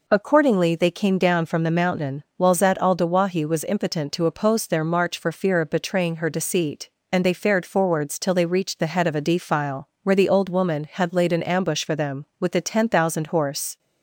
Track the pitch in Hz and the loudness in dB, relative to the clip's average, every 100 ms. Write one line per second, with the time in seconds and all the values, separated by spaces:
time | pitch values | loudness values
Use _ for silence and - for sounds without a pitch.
0 | _ 202 - 294 285 196 170 165 180 - | _ -2 4 4 4 4 2 2 0 2
1 | 202 190 180 175 165 170 165 170 175 160 | 0 2 2 2 0 0 0 0 0 -2
2 | 143 139 - _ 180 180 196 190 185 175 | -6 -6 -12 _ 2 4 2 2 0 2
3 | 170 185 196 175 151 160 - 202 190 175 | 2 2 0 -2 -2 -2 -2 -4 -2 -4
4 | 143 - 165 - 214 220 - 160 160 170 | -6 -2 -2 0 0 0 0 -2 0 0
5 | 175 - 170 - 196 180 156 165 - 190 | -2 -2 -6 -2 0 0 0 -4 -2 -2
6 | 175 160 165 160 - 190 151 - - _ | -2 -2 -4 -4 -2 -2 -2 -6 -16 _
7 | _ 185 180 175 208 190 - 196 190 160 | _ 0 0 0 0 0 0 0 0 0
8 | 147 - - 180 170 180 190 - 160 175 | -2 -4 -2 0 2 0 -2 -4 -2 0
9 | 170 151 151 170 - 156 143 135 - _ | 0 0 0 -2 0 -4 -2 -8 -12 _
10 | 196 196 190 196 190 180 185 151 156 - | 0 2 4 2 2 -2 -2 -4 -6 -4
11 | 175 175 175 170 - 180 170 151 - 156 | -2 0 0 0 0 -2 0 -4 -4 -2
12 | 143 135 - _ 180 180 - 220 226 175 | -2 -6 -12 _ -2 -2 -2 -2 2 2
13 | 160 160 156 170 143 143 - - _ _ | 2 -2 -2 -2 -2 -4 -10 -12 _ _